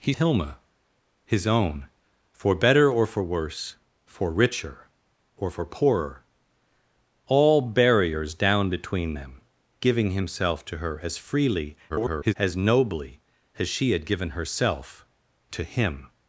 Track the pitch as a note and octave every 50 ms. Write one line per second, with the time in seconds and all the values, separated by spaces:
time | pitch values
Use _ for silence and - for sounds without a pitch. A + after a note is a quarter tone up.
0 | - C#3 C3+ - D#3+ E3 D3 G2 D#2 D2 - _ _ _ _ _ _ _ _ _
1 | _ _ _ _ _ _ A#2 G2+ F2 G#2+ A2 A#2 G2+ E2 D2 C#2+ C#2 - _ _
2 | _ _ _ _ _ _ _ _ - G2+ F#2+ E2+ A#2 A#2+ C3+ D3 D3 C#3 B2 A#2
3 | A2 - - G#2+ F#2+ E2+ F2 E2+ D#2 D#2 - - - - - _ _ _ _ _
4 | _ _ - - G2 E2+ E2 F#2 A#2+ A#2+ - - - C#2+ C2 - - _ _ _
5 | _ _ _ _ _ _ _ - G#2 F2+ - - E2+ D#2+ - - D3 C#3 A#2 F2+
6 | D#2 C#2+ C#2 - _ _ _ _ _ _ _ _ _ _ _ _ _ _ _ _
7 | _ _ _ _ _ - C3 C#3 D3 D3+ D#3 D3+ C3 A#2 G#2 B2 A#2+ B2 A#2+ G#2+
8 | F#2 E2 D#2 D#2 D#2 D2+ D#2+ _ G2+ G2 G2+ G2+ G2 F#2 F2 E2 - - - F#2
9 | E2+ E2 D#2 C#2+ C#2 C2 B1+ - _ _ _ _ _ _ _ _ - B2 A#2 A#2
10 | A2 G2 F#2 G2 F#2+ F2 - - G2 F2 E2 D#2 - - F2 D#2 E2 E2 D2+ D2+
11 | E2 E2+ - - - - - D3 C#3+ C3 G2+ E2+ D2+ D2+ D2+ _ _ _ D#2 -
12 | - - D#2+ D2+ - A2+ - - G2+ F#2 E2+ F#2 F#2+ G#2+ A#2 C3 C3 G#2+ F2+ D#2
13 | C#2 B1+ - _ _ _ _ _ _ _ _ - F#2 - - - C3+ B2+ G2 E2
14 | D#2 - G2+ F2+ F#2 D#2+ D2 E2+ D#2+ - - - B2+ A2 D#2+ C#2 C#2 - - -
15 | - _ _ _ _ _ _ _ _ _ - - E2 - - B2+ A2+ F2+ C#2+ C2+
16 | B1+ - _ _ _